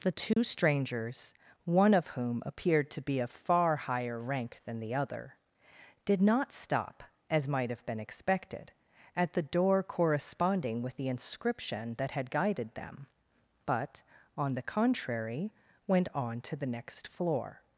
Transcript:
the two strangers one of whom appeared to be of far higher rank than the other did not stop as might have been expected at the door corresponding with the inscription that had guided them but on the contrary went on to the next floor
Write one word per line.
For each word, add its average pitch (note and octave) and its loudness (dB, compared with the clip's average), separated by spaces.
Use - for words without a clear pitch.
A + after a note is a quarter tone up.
the F#3+ 2
two A3 0
strangers C3 0
one F#3+ 6
of F3 4
whom A#2+ -2
appeared D3+ 2
to - -8
be C3+ 0
of A#2+ -2
far F3 2
higher B2 -4
rank A#2+ -4
than A#2 -6
the A2+ -4
other B2+ -4
did F#3+ 4
not A3 4
stop - -4
as D3+ 2
might C3 0
have A#2+ -8
been A2+ -4
expected - -4
at F3 0
the F3 2
door F#3+ 4
corresponding D#3 0
with B2+ -6
the C3 -4
inscription A#2 -4
that C3+ -2
had C3 -4
guided D3+ -2
them - -12
but C3 -2
on C#3 0
the B2 -4
contrary C#3+ 0
went F3+ 4
on A#2+ -2
to - -6
the C#3 -4
next - -8
floor C#3 -2